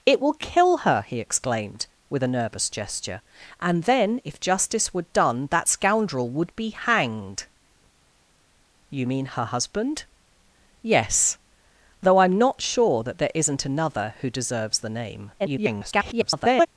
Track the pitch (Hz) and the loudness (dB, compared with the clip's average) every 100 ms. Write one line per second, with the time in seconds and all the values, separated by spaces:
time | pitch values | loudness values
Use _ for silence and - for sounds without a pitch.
0 | - 277 285 302 - 349 359 339 - 120 | 6 4 2 -2 0 4 4 4 2 2
1 | - 120 104 - 131 113 104 101 - _ | 0 -8 -4 -4 -2 -2 -4 -10 -12 _
2 | _ 139 127 127 113 120 - - 101 - | _ -2 0 -2 -4 -4 -6 -6 -8 -8
3 | - 95 _ - - - 175 170 165 262 | -8 -12 _ -20 -20 -6 -2 0 2 2
4 | 202 240 - - - 185 - 220 - 185 | 2 -2 -6 -8 -2 0 0 -2 -2 -4
5 | 170 214 156 120 143 170 - - 196 220 | -2 2 2 2 0 0 0 0 2 2
6 | 208 131 120 139 170 - 220 - - 220 | 0 -2 -2 -2 -4 -4 -8 -6 0 2
7 | 131 110 95 95 - _ _ _ _ _ | 0 -4 -10 -12 -14 _ _ _ _ _
8 | _ _ _ _ _ _ _ _ _ 139 | _ _ _ _ _ _ _ _ _ -4
9 | 123 135 135 - 110 123 - 208 254 302 | -2 -2 -4 -4 -4 -4 -4 -4 -4 -4
10 | - _ _ _ _ _ _ _ 226 170 | -10 _ _ _ _ _ _ _ 2 2
11 | 110 - - - _ _ _ _ _ _ | 2 0 0 -2 _ _ _ _ _ _
12 | 185 190 185 190 254 - - - 226 120 | 4 6 6 6 2 0 -4 2 2 2
13 | 123 - 143 160 147 139 131 139 160 - | -2 -4 -2 0 0 -2 -2 -2 -2 -2
14 | 107 - 131 131 120 120 110 - 113 110 | -6 -6 -6 -4 -4 -4 -4 -4 -6 -8
15 | 110 104 101 - 180 139 208 104 - 208 | -8 -10 -16 -6 -4 -2 -2 -4 -2 -2
16 | - 233 226 - 233 254 330 | -2 -4 -2 2 2 4 4